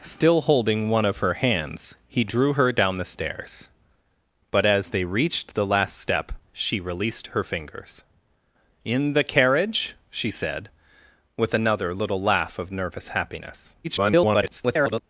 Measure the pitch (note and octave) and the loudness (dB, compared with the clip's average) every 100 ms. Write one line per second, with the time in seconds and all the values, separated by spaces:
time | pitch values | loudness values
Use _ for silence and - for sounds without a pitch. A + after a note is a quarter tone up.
0 | - - D#3+ E3+ D3 C#3 A2 G#2+ A2 A2 | -10 2 4 4 4 4 4 0 2 2
1 | G#2 F#2+ F#2+ F2 B2+ F#2 D2 E2 - - | 2 2 -2 2 0 0 -2 -10 -14 -16
2 | _ B2+ G#2 A#2 C#3 C#3 B2+ A#2 G2 F#2 | _ -2 0 2 2 2 2 4 2 0
3 | F2+ - D#2 - - - - _ _ _ | -6 -4 -6 -8 -12 -16 -18 _ _ _
4 | _ _ _ _ _ G2+ G#2 G2+ F#2+ G2 | _ _ _ _ _ 2 4 2 0 -2
5 | F2+ G2+ D#3+ - - - G2+ G2 F#2+ - | -2 0 0 -2 -4 -2 2 2 0 -4
6 | - E2+ - - _ - - G#2+ F2+ F2+ | -2 -2 -2 -12 _ -8 -4 -4 -4 -4
7 | A2 - - A2+ F#2+ F2+ D2 - - - | -4 -6 -6 -6 -4 -6 -8 -16 -16 -18
8 | _ _ _ _ _ _ _ _ A2 B2+ | _ _ _ _ _ _ _ _ -4 -2
9 | D3 D3 - D3 B2+ C#3 G#3 A3 - - | 2 0 2 4 4 4 0 -4 -6 -12
10 | _ - A#2 - D#2+ D2 - _ _ _ | _ -6 -6 -4 -6 -6 -10 _ _ _
11 | _ _ _ - A2+ A2+ A2+ G#2 F2+ F#2+ | _ _ _ -4 0 2 2 0 -2 -2
12 | G#2 F#2+ G2 F#2+ D#2+ - F#2 F#2+ F2+ F#2 | -2 0 2 2 0 -6 -8 -6 -6 -8
13 | - G2 E2+ E2 E2 - - - E3 - | -6 -6 -6 -10 -14 -16 -18 -12 -8 0
14 | G2+ E3 G#2+ G#2 - - B2 - C#4+ A2+ | 4 4 6 4 2 -2 0 2 2 0